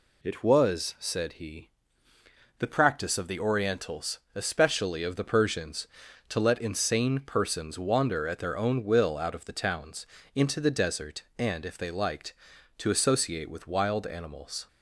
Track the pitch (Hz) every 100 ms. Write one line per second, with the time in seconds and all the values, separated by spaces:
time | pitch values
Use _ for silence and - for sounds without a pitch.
0 | _ _ - - 110 139 120 85 - -
1 | - 92 82 - 80 80 - _ _ _
2 | _ _ - _ _ _ 120 - 151 -
3 | 90 - 87 90 107 104 98 92 - 78
4 | - - _ 101 - - 160 - 95 80
5 | 87 92 - 113 107 - 78 76 - -
6 | - - _ 117 110 120 113 - - 113
7 | 127 135 135 104 98 - 80 80 92 120
8 | 135 85 78 87 90 90 113 131 104 117
9 | 95 76 82 82 - - 101 85 76 -
10 | - - - 135 139 156 151 127 90 -
11 | 76 - _ - 120 85 78 - 87 87
12 | 101 76 - - - - - - 110 98
13 | - 131 - 82 76 82 - 90 101 107
14 | 98 87 82 69 71 - - _